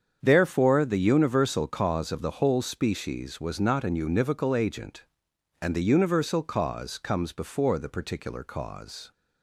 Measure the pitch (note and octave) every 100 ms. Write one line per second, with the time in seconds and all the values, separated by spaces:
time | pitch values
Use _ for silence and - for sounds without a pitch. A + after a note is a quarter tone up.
0 | _ _ C3 D#3 F3+ - C3 C#3 C#3+ G2+
1 | F#2+ C#3+ D3 C3 C3+ - D2+ - F#2+ D#2+
2 | D#2 D#2 D#2+ - C#3 B2+ - - B2 F2+
3 | - B1+ C2 - D#2+ E2 G#2 C3+ G#2+ E2+
4 | D#2 F2+ B2+ D3 C3+ B2+ G#2+ - G1+ -
5 | _ _ _ _ _ _ F2 E2 F#2 D3+
6 | F#3+ E3+ D3 E3+ - A2+ D2+ A#1 B1+ -
7 | - F#2+ E2+ - E2 - C#3 E2+ C#2+ F2+
8 | D#2+ E2+ - B1 C2+ - A#1 G1+ G#1+ -
9 | - _ _ _